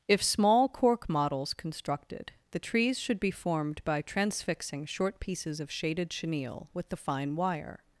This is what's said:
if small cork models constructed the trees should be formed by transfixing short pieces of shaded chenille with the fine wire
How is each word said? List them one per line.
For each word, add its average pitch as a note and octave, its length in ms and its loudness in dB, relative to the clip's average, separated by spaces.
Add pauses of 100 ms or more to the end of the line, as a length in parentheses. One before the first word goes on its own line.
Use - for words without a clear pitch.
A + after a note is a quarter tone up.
if G3+ 160 4
small A3 440 6
cork A#3+ 400 4
models C#3+ 460 2
constructed - 760 -8 (200)
the F3 80 -4
trees A#3 400 2
should G#3+ 200 0
be F#3+ 120 2
formed D#3 540 -2
by D3+ 160 0
transfixing F3 840 -4
short F#3+ 340 -2
pieces D#3+ 400 -6
of D3 120 -8
shaded E3 380 -2
chenille D3 640 -6
with F3 160 -6
the F3+ 80 -4
fine C#3+ 380 -2
wire F3 480 -4 (160)